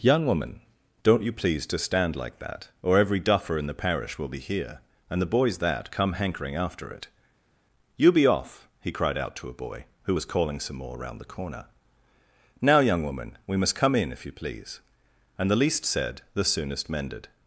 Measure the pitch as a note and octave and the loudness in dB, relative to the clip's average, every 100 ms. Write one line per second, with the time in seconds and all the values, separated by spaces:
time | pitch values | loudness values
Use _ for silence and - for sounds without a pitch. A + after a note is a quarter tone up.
0 | A#2+ D#3 D3+ F2 A#1 - _ _ _ _ | 6 4 4 0 -2 -10 _ _ _ _
1 | G#2+ A2+ A2+ A2+ F#2 D2+ - E2+ - F#2 | 4 4 2 -2 0 0 -2 -4 0 2
2 | F2 C2 A#1+ - - - - _ F2+ F#2+ | 2 -2 -8 -10 -12 -12 -16 _ 4 4
3 | G2+ G2+ F2 G2+ - D#2+ D2 C#2+ F#2 D#2 | 6 2 2 2 2 -2 -2 -4 -2 -2
4 | A1 - C#2+ C#3 - F#3+ - - _ _ | -4 -8 -8 -8 -6 -4 -4 -12 _ _
5 | _ F2+ F2 A#2+ B2+ E2+ E2+ B1+ - - | _ -2 2 2 2 0 -2 -2 -6 -2
6 | G2 F2 G2 E2+ C#2 D2 F2+ - A#1 - | -2 0 -4 -4 -6 -4 -6 -6 -14 -14
7 | - _ _ _ _ _ _ _ _ - | -18 _ _ _ _ _ _ _ _ 4
8 | D#3 F3 C3+ D2+ C2 - - _ F#2+ - | 6 8 4 4 -2 -18 -20 _ -8 -2
9 | D#2+ C#2 A#1 - C2 B1+ B1 A1 - _ | -2 0 -6 -8 -12 -10 -10 -12 -16 _
10 | - F2 - F#2 D#2 C#2+ - C2 B1+ B1 | -2 -2 0 0 0 -2 -8 -8 -10 -10
11 | B1 A1+ B1 - F2+ A#1+ - _ _ _ | -10 -12 -12 -10 -8 -10 -16 _ _ _
12 | _ _ _ _ _ _ C3+ D3+ B2+ F2 | _ _ _ _ _ _ 4 6 6 2
13 | D2 C2+ A1+ - - F#2+ F#2+ - C3+ C3 | 0 -6 -10 -14 -2 0 0 2 2 2
14 | D2+ B1 D2 - D#2 A1 G1+ - _ _ | 0 -6 -12 -8 -8 -8 -14 -18 _ _
15 | _ _ _ - F#2+ G#2+ D3 D#3 - - | _ _ _ -2 2 4 4 0 -4 -2
16 | B1+ C2+ _ G2 F#2 - C#2+ C#2 - D#2 | -4 -8 _ -2 -2 -2 -4 -6 -6 -6
17 | C#2 A1+ - _ | -6 -10 -16 _